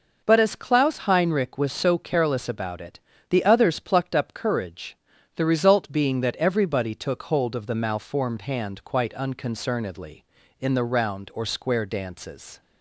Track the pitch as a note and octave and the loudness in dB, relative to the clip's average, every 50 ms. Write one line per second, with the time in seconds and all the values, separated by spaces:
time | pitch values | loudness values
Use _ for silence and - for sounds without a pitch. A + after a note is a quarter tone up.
0 | _ _ _ _ _ - A3 A3+ A3 G#3+ - _ - - A#3+ B3 C4+ D#4 D#4 - | _ _ _ _ _ 4 6 6 4 0 -2 _ -2 2 2 4 4 2 0 -4
1 | - - F#3 F3+ F3 E3+ D#3+ C#3+ B2+ - - - C#3+ C#3 - - - F3+ F3 E3+ | 0 2 2 2 4 2 0 0 -2 -4 -2 -2 -2 -2 -2 0 0 2 2 0
2 | - - - E3+ E3 D3+ C#3 B2 - - A2 - G2 F2+ F2 E2+ F2 F2 _ - | -2 -2 0 2 2 2 0 -2 -4 -6 -6 -6 -6 -6 -6 -10 -12 -16 _ -20
3 | _ _ _ _ _ _ F3 F#3+ - F#3 A3+ A3+ A#3+ F3 D#3 - _ - G3 F3+ | _ _ _ _ _ _ 0 2 6 4 6 6 4 2 2 -2 _ 2 2 2
4 | F3 _ - D3+ C#3+ - _ - - A3+ F3+ B2 F#2 F2 E2+ - - - - _ | 2 _ -2 -2 -2 -2 _ -6 -2 -2 0 0 -2 -6 -10 -14 -16 -16 -16 _
5 | _ _ _ _ _ _ _ - E3 D#3+ E3 D3+ D#3 F#3+ G3+ G3+ - - C#3 D3+ | _ _ _ _ _ _ _ -2 0 2 2 4 6 6 6 6 2 -2 -2 0
6 | D3 C3+ C3 B2+ B2 B2 A#2 - D#3 F#3 F3 G#3+ G3+ E3 C#3+ C3 A2+ A2+ G#2+ _ | 0 2 0 0 0 -2 0 0 0 2 2 2 0 2 2 0 0 -2 -4 _
7 | - C#3+ B2+ - - - D#3+ C#3+ B2+ A#2+ A2+ A#2+ G#2+ G#2+ A2+ A2+ A2+ A2 G#2+ G#2+ | -4 -4 -4 -4 -2 -2 0 0 0 0 -2 -6 -4 -4 -2 -2 0 -2 -2 -4
8 | - - - C#3+ C3 A#2+ A#2 A2 - C#3+ C3+ B2 A2 G2+ G2 - _ - - B2+ | -6 -4 -2 -2 -2 -2 -4 -6 -6 -4 -4 -4 -4 -6 -8 -10 _ -4 -2 -2
9 | B2 A2 - - C3+ C3+ B2+ - - B2 A2+ - - C3+ B2 A#2+ A2+ G2 F2 F#2+ | -2 -2 -4 -6 -6 -6 -6 -6 -6 -6 -6 -4 -4 -4 -2 -2 -4 -6 -8 -10
10 | F2 D#2 D2 - _ _ _ _ _ _ _ _ C3 C3+ C3 B2+ A#2+ A#2 B2+ B2 | -12 -12 -14 -18 _ _ _ _ _ _ _ _ -2 0 0 0 0 0 0 0
11 | A2+ G#2+ G2 G2 G2 - - A2+ A2+ - - - - C3 B2 A#2 G#2+ F#2+ A2 G2 | 0 0 -4 -8 -10 -10 -8 -8 -6 -6 -6 -6 -2 -2 -2 -2 -2 -2 -4 -6
12 | F#2+ F#2 F2 - - F2 D2+ C2+ - - - - _ _ _ _ | -6 -6 -10 -12 -14 -14 -14 -16 -18 -20 -20 -20 _ _ _ _